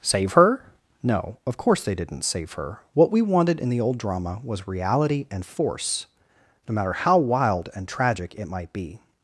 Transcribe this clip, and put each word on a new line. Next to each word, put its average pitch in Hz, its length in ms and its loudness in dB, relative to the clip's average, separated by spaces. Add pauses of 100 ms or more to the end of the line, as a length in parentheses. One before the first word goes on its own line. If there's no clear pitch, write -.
Save 95 320 -2
her? 202 300 6 (400)
No, 110 340 0 (100)
of 123 100 -4
course - 260 2
they 101 120 -2
didn't 85 280 -8
save - 300 -6
her. 78 260 -8 (140)
What 160 180 6
we 226 100 4
wanted 175 380 2
in 123 100 -2
the 120 120 0
Old 120 160 0
Drama 92 460 -4
was 107 240 -6
reality 131 640 0
and 98 140 -6
force, - 640 -6 (640)
no 113 60 -4
matter 98 180 0
how 180 260 4
wild 120 560 2
and 95 120 -8
tragic 110 480 -2
it 101 140 -10
might 90 240 -8
be. 92 280 -10 (240)